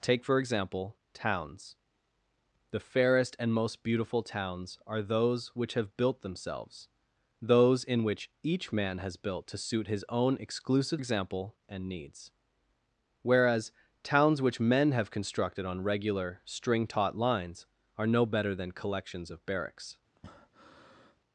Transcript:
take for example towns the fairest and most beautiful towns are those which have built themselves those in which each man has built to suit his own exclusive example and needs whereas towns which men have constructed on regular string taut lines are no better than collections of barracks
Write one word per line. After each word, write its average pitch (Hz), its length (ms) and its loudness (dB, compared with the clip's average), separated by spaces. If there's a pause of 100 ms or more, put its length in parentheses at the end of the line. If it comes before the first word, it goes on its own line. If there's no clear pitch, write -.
take 123 240 2
for 135 140 4
example 101 580 -2 (180)
towns 87 640 -4 (960)
the 107 80 -4
fairest 127 580 2
and 117 160 0
most 113 300 -2
beautiful 113 400 0
towns 92 640 -8
are 110 140 -4
those 117 540 0
which 120 180 -4
have 110 240 -4
built 127 240 0
themselves 80 680 -10 (520)
those 123 440 6
in 120 180 0
which 104 260 -2 (140)
each 175 300 -2
man 95 260 -2
has 92 160 -6
built 92 320 -6
to - 100 -10
suit 110 300 -2
his 104 220 -4
own 123 300 2
exclusive 135 600 -2
example 101 580 -4 (140)
and 95 220 -8
needs 80 420 -12 (880)
whereas 120 500 4 (320)
towns 147 380 4
which 127 180 0
men 131 320 4
have 117 180 0
constructed 98 560 -4
on 92 180 -4
regular 101 600 -2
string 113 420 0
taut 101 300 0
lines 104 500 -2 (320)
are 110 100 0
no 120 180 6
better 104 280 0
than 90 180 -6
collections 92 580 -8
of 85 160 -14
barracks - 520 -6 (1400)